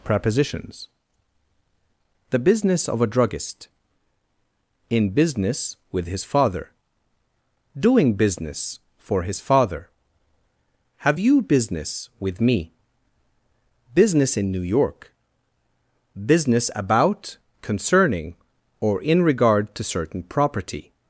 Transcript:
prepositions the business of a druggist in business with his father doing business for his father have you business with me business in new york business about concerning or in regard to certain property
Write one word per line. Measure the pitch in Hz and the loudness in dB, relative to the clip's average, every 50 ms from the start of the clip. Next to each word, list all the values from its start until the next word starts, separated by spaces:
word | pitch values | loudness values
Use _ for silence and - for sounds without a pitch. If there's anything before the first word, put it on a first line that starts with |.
| _ | _
prepositions | - 107 101 - 113 107 131 147 - - 82 - - - - - _ _ _ _ _ _ _ _ _ _ _ _ _ _ _ _ _ _ _ _ _ _ _ _ _ _ _ _ _ | -2 -2 0 0 0 0 0 -2 -2 -4 -12 -12 -14 -20 -20 -20 _ _ _ _ _ _ _ _ _ _ _ _ _ _ _ _ _ _ _ _ _ _ _ _ _ _ _ _ _
the | - 123 | -4 2
business | 123 170 226 220 208 190 185 160 - - | 2 2 2 4 2 0 0 0 -2 -4
of | - 113 120 | -2 -2 -2
a | |
druggist | 110 101 123 120 107 - 71 - - - _ - _ _ _ _ _ _ _ _ _ _ _ _ _ _ _ _ _ _ _ _ _ _ _ _ _ | 0 2 0 0 0 -2 -8 -10 -14 -16 _ -20 _ _ _ _ _ _ _ _ _ _ _ _ _ _ _ _ _ _ _ _ _ _ _ _ _
in | 117 113 107 98 | 0 0 0 2
business | 95 127 160 170 135 107 95 101 - - - - - _ _ _ | 2 0 0 0 0 -2 -2 -2 -2 -4 -8 -12 -12 _ _ _
with | - 92 85 | -6 -6 -6
his | 87 98 95 - | -4 -8 -10 -8
father | - - 143 139 110 85 73 - _ _ _ _ _ _ _ _ _ _ _ _ _ _ _ _ _ _ _ _ _ _ 139 | -2 0 0 0 0 -2 -6 -10 _ _ _ _ _ _ _ _ _ _ _ _ _ _ _ _ _ _ _ _ _ _ 0
doing | 143 226 262 247 165 123 104 | 2 4 4 4 4 2 2
business | 95 110 104 90 - 82 76 71 - - - - - _ _ _ | 2 0 0 0 -4 -10 -10 -10 -12 -12 -14 -14 -16 _ _ _
for | _ _ - 104 92 | _ _ -4 -4 -4
his | 87 90 98 - | -2 -4 -8 -10
father | - - 135 135 127 98 85 71 - _ _ _ _ _ _ _ _ _ _ _ _ _ _ _ _ _ _ _ _ _ _ _ | -2 0 2 2 2 0 -4 -12 -12 _ _ _ _ _ _ _ _ _ _ _ _ _ _ _ _ _ _ _ _ _ _ _
have | - 139 156 180 | -2 -2 0 2
you | 196 247 294 277 | 2 4 4 2
business | 214 - 151 131 117 101 92 78 76 - - - - _ _ _ | 4 2 2 2 2 -2 -6 -8 -8 -10 -12 -14 -14 _ _ _
with | 95 95 90 - | -6 -6 -2 0
me | 117 123 127 95 78 - _ _ _ _ _ _ _ _ _ _ _ _ _ _ _ _ _ _ _ _ _ _ _ _ - | 0 2 2 0 -2 -8 _ _ _ _ _ _ _ _ _ _ _ _ _ _ _ _ _ _ _ _ _ _ _ _ 4
business | 156 214 220 170 151 135 127 - | 4 4 4 4 2 2 2 0
in | 107 101 98 | -2 -2 -2
new | 95 92 | -4 -4
york | 90 87 101 135 135 80 - _ - _ _ _ _ _ _ _ _ _ _ _ _ _ _ _ _ _ _ _ _ _ _ | -2 0 0 0 0 0 -4 _ -20 _ _ _ _ _ _ _ _ _ _ _ _ _ _ _ _ _ _ _ _ _ _
business | 101 101 113 156 170 151 127 117 117 117 - - | -10 0 2 2 2 4 2 0 2 0 -2 -8
about | 107 98 95 113 117 143 185 208 - - - - _ _ _ _ _ | -8 -2 0 2 2 2 2 0 -4 -10 -20 -20 _ _ _ _ _
concerning | - - 107 98 - - 180 185 190 156 104 85 76 82 - _ _ _ _ _ _ _ _ _ | -6 -6 -6 -4 -2 2 2 4 4 2 0 -4 -6 -10 -14 _ _ _ _ _ _ _ _ _
or | - 107 101 95 | -2 -2 -2 0
in | - 151 165 180 | 0 2 2 4
regard | 175 160 135 123 123 113 107 104 107 - _ | 4 2 2 4 4 4 4 4 0 -2 _
to | - 107 | -8 -8
certain | - - 90 80 - - 92 | -6 -4 -6 -6 -4 -8 -10
property | 87 _ - 143 143 143 - 104 90 - - 78 - _ _ _ _ | -10 _ -2 -2 -2 0 -2 -6 -8 -8 -12 -12 -12 _ _ _ _